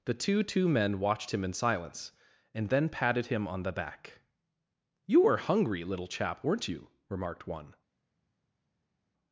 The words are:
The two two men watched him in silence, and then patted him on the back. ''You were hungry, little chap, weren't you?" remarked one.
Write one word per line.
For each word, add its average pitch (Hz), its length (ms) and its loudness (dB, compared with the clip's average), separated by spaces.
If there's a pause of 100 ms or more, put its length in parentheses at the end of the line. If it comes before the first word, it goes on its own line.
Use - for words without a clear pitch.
The 120 100 0
two 202 260 2
two 190 260 2
men 104 320 4
watched 104 320 0
him 101 120 -2
in 92 100 -2
silence, 95 580 -4 (440)
and 107 140 -2
then 135 200 2
patted 120 380 0
him 104 200 -2
on 92 140 -6
the 92 100 -2
back. - 520 -10 (840)
''You 285 140 6
were 123 160 4
hungry, 123 460 0
little 90 240 -4
chap, - 360 -4
weren't 202 240 0
you?" 78 220 -8 (180)
remarked 92 380 -6
one. 78 300 -10 (1600)